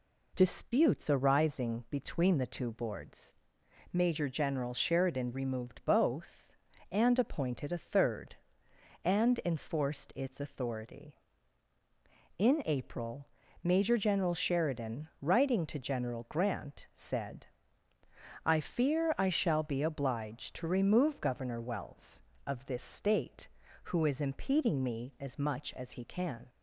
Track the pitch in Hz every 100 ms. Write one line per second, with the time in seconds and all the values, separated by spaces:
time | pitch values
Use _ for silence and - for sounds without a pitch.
0 | _ _ _ - 185 - - 247 311 147
1 | - 139 135 143 160 - 120 117 - 143
2 | - - 180 160 127 - 123 107 113 92
3 | 78 - - _ _ _ _ - - 175
4 | 180 156 143 127 143 135 123 123 - 170
5 | 180 131 123 131 135 127 123 - - 202
6 | 160 139 - - - _ _ - - 196
7 | 240 247 233 - 127 123 147 170 - 202
8 | 139 101 - - _ _ _ - - -
9 | 170 202 240 240 175 160 - 156 143 151
10 | - - 135 - 143 - 123 110 110 -
11 | 143 - _ _ _ _ _ _ _ _
12 | _ _ _ - 220 311 - 139 - -
13 | 117 131 - _ _ - 170 180 196 240
14 | 214 196 180 170 - 175 156 123 113 117
15 | 156 _ 139 208 277 220 160 175 - 127
16 | 123 117 117 151 202 117 143 - - -
17 | - 120 104 104 - _ _ _ _ _
18 | - - - - - 160 - - 262 320
19 | 330 - 190 170 175 156 156 135 156 151
20 | 139 117 110 113 - - 160 190 196 220
21 | 302 190 143 123 127 120 117 107 - -
22 | - - - - - 131 - 123 - -
23 | 208 208 123 - - - - - - 170
24 | 156 135 139 - - 285 269 151 131 113
25 | 127 - 139 - 143 139 - - 127 -
26 | 120 - 180 117 127 _